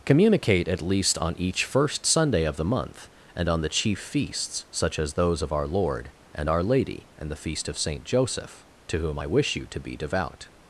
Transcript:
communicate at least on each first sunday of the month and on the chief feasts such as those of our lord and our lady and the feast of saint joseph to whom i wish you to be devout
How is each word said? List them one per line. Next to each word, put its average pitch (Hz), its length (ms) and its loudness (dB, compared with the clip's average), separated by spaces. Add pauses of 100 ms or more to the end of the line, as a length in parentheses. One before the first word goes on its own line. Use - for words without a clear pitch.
communicate 143 640 6
at 90 140 0
least 95 360 2
on 85 200 -2
each 90 260 -2
first - 420 0
sunday 139 380 4
of 76 140 0
the 80 80 -2
month - 440 -4 (260)
and 90 120 0
on 82 140 2
the 78 80 0
chief - 300 0
feasts - 720 -4
such - 260 -2
as 76 160 -2
those 87 280 2
of 76 120 -4
our 73 140 -2
lord 71 440 -2 (220)
and 76 160 -2
our 82 160 2
lady 117 540 0
and 78 140 -8
the 76 60 -6
feast - 320 -6
of - 80 -6
saint 73 280 -4
joseph - 600 -2 (220)
to 87 120 -2
whom 78 200 -2
i 71 100 -6
wish 120 300 2
you 65 120 -6
to - 120 -8
be 65 160 -10
devout 76 540 -4 (200)